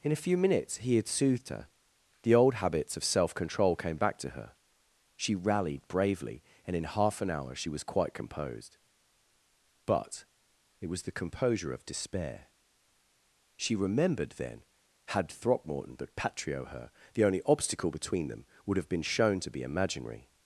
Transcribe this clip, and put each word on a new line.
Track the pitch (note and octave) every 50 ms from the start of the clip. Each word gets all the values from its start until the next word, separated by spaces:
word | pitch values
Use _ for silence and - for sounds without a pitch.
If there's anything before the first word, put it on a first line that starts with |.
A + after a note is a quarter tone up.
| -
In | D3
a | D#3 - -
few | F3+ F3+
minutes | F3+ F#3 F#3+ F3 G#2 - - -
he | - A2+ B2+ A#2+
had | A2+ G#2
soothed | - - - C#3+ C3+ B2+ A#2+ _ -
her. | - G#1 - - _ _ _ _ _ _ _ _ _ _ -
The | A2+ A#2
old | A#2 B2 C3+ B2
habits | G#2 G2 F2+ D#2+ D#2 - - -
of | - -
self | - - F#2+ F2 E2 -
control | - F#2 D#2+ - - G2+ F#2 E2+
came | - - E2+ D#2+
back | D2 G#2 G#2 - -
to | - C2+
her. | B1+ B1+ G#1+ A1 _ _ _ _ _ _ _ _ _ _ _ _ _
She | - - - G#2+
rallied | F#2 F2+ G#2 G#2 G#2 F#2+ D#2 C#2+ C#2 _
bravely, | _ - F2+ G2 G2 G2 - C#2 A1+ A1+ C#2 _ _ _ _ _
and | - F2+
in | E2+ D#2+
half | D2+ - G#2+ G#2 G#2+ G2+ -
an | G#2 F#2
hour | D#2+ D2 C2+ B1+ B1+
she | - - E2
was | D2+ D2 -
quite | - - F#2+ E2 - _
composed. | - - - - - D2 C2 A#1 A1 A1+ - - _ _ _ _ _ _ _ _ _ _ _ _ _ _ _ _ _ _ _ _ _ _
But | - G#2 D2+ G#1+ - - - - _ _ _ _ _ _ _ _ _ _ _
it | -
was | E2 F2+ F2 -
the | - - -
composure | F#2 E2+ - - C3 B2 A#2 F#2+ E2+ C#2+
of | B1+ - _
despair. | - - - - - - F#2 E2 C2+ G#1+ - - _ _ _ _ _ _ _ _ _ _ _ _ _ _ _ _ _ _ _ _ _ _
She | - - - A2+
remembered, | G2 G2 F#2+ G#2 B2+ E3 F#3 D3+ - D2+ B1+
then, | - - C2 A#1+ A1+ A1 - _ _ _ _ _ _ _ _ -
had | - G2+ F2 -
Throckmorton | - - - A#2 B2+ - - D#2 D2 C2+ G1+ - B1+
but | - B1+ - _
patrio | - - - - - - D#2+ C#2+ C2+ B1+
her, | - - B1 A#1+ B1 _ _ - - _
the | A2+ G#2+
only | G2+ F#2+ F2+ -
obstacle | - D3+ - - - G#2+ - - E2+
between | C#2+ D#2+ - - - F2+ D#2
them | C2 A1 A1 - _ _ - _
would | G2+ G2
have | F#2 D#2+ _
been | F#2 E2+ D#2
shown | - - - A#2 G#2+ G2 F#2
to | - -
be | - C2
imaginary. | B1+ B1+ D2 F2+ F#2+ F2 - C#2 B1 A1+ A1+ A#1 B1 _ _ _ _